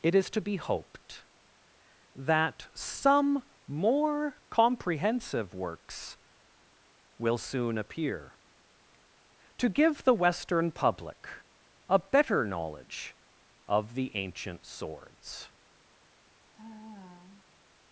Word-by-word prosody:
It 165 +3 +3
is 195 -1 +5
to 215 - 0
be 205 0 -3
hoped 180 - -6 0.9
that 155 +4 +1
some 280 -1 +3 0.2
more 290 - +1
comprehensive 220 - +1
works 90 -3 -9 1.0
will 115 0 +1
soon 120 -2 -2
appear 145 +9 -5 1.2
to 245 - +2
give 305 +2 +3
the 255 - +7
Western 175 -3 +2
public - - -2 0.6
a 195 +1 +6
better 270 - +4
knowledge 80 -6 -7 0.5
of 105 +3 0
the 130 -3 -4
ancient 95 -2 -6
swords. - - -11
170 Hz, 85 wpm, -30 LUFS, -, 1.2 s, the